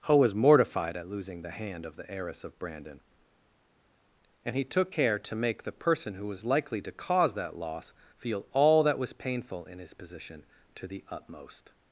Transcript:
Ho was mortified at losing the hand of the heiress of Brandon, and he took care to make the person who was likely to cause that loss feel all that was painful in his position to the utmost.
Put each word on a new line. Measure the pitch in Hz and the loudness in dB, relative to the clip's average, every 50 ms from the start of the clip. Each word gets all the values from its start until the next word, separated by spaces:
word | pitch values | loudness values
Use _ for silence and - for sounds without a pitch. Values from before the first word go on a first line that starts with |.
| - | 4
Ho | - 151 | 6 8
was | 143 135 113 98 | 8 8 6 4
mortified | 107 117 143 151 135 113 - - 95 82 82 82 | 6 8 8 10 10 8 4 2 -2 -2 -2 -4
at | 90 85 | -6 -6
losing | 90 101 101 92 95 90 87 82 | -6 -6 -6 -6 -6 -8 -8 -8
the | - | -10
hand | 85 - 110 104 90 85 80 | -8 -8 -8 -8 -8 -8 -10
of | 80 76 | -10 -10
the | 92 - - | -12 -12 -8
heiress | 98 95 92 85 78 - - | -6 -6 -6 -6 -8 -8 -12
of | 82 - | -12 -10
Brandon, | _ 90 85 80 76 71 76 69 67 _ _ _ _ _ _ _ _ _ _ _ _ _ _ _ _ _ _ _ _ _ _ _ _ _ _ _ _ _ | _ -8 -8 -8 -8 -12 -12 -14 -16 _ _ _ _ _ _ _ _ _ _ _ _ _ _ _ _ _ _ _ _ _ _ _ _ _ _ _ _ _
and | 127 113 | -4 -2
he | 135 131 | -2 -4
took | 131 - 185 185 185 | 0 0 0 0 0
care | - 165 139 117 107 | 0 0 2 2 2
to | 104 - - 110 | 0 -4 -6 -4
make | 110 120 120 113 - | -2 -2 -2 -2 -4
the | - 107 | -8 -12
person | - _ - 170 165 - - 107 98 | -12 _ 0 0 0 0 -2 -10 -8
who | 95 101 | -6 -6
was | 104 101 92 101 | -8 -8 -6 -2
likely | 117 131 151 147 - - 104 | 0 0 0 0 -2 -6 -6
to | 85 95 | -6 -8
cause | - - - - 180 185 175 127 92 | -12 -12 -4 0 2 2 2 2 0
that | 104 90 80 82 | -4 -6 -6 -6
loss | 85 85 80 78 82 - - _ _ - - _ | -8 -6 -6 -6 -8 -10 -14 _ _ -20 -20 _
feel | _ - 120 107 98 - _ | _ -6 -4 -4 -4 -6 _
all | - 135 143 156 160 156 147 | 2 4 6 8 8 6 6
that | 151 135 127 | 4 2 0
was | 131 123 | -4 -6
painful | - _ - 131 127 123 113 - 95 87 82 | -8 _ -6 -4 -4 -4 -6 -6 -10 -10 -10
in | 85 90 90 | -12 -14 -14
his | 90 - | -14 -14
position | - - - 82 87 80 - - 80 76 76 _ _ _ _ _ _ | -14 -16 -14 -14 -12 -14 -12 -14 -14 -16 -18 _ _ _ _ _ _
to | - - | -12 -10
the | 87 98 95 - - | -8 -8 -10 -8 -10
utmost. | 90 76 - - 85 76 71 71 - - _ - _ _ _ _ | -12 -12 -10 -14 -16 -14 -14 -16 -18 -20 _ -20 _ _ _ _